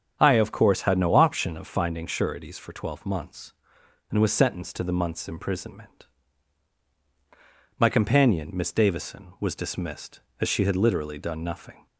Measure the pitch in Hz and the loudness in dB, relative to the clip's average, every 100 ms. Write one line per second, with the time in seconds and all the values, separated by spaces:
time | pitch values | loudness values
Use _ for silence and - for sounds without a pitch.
0 | _ _ 151 120 107 - 110 95 - 92 | _ _ 4 6 2 4 4 4 2 2
1 | 87 107 165 - - 80 80 - 85 82 | 4 6 4 2 -6 -6 -6 -2 -2 -4
2 | 82 - 87 76 78 - - - 82 76 | -8 -2 -2 -4 -12 -14 -14 -10 -8 -8
3 | 98 95 78 - - _ _ _ _ _ | -6 -6 -6 -16 -20 _ _ _ _ _
4 | _ 104 107 - 127 90 87 - 90 90 | _ 0 2 4 2 2 -10 -6 -2 0
5 | 87 82 - 101 - 92 - 104 107 _ | -2 -4 -10 -8 -6 -6 -8 -16 -20 _
6 | - _ _ _ _ _ _ _ _ _ | -20 _ _ _ _ _ _ _ _ _
7 | _ _ _ _ _ _ _ _ 113 120 | _ _ _ _ _ _ _ _ 2 4
8 | 101 143 135 85 76 95 87 - 104 85 | 4 4 4 2 -2 -4 -2 2 2 0
9 | - - - - 98 - 85 - 85 73 | -8 -14 -20 -4 -4 -4 -6 -4 -6 -8
10 | - - _ _ 98 - 98 92 110 87 | -14 -20 _ _ -4 0 0 2 2 0
11 | 76 73 85 80 85 82 - - _ | -4 -6 -6 -4 -6 -8 -12 -20 _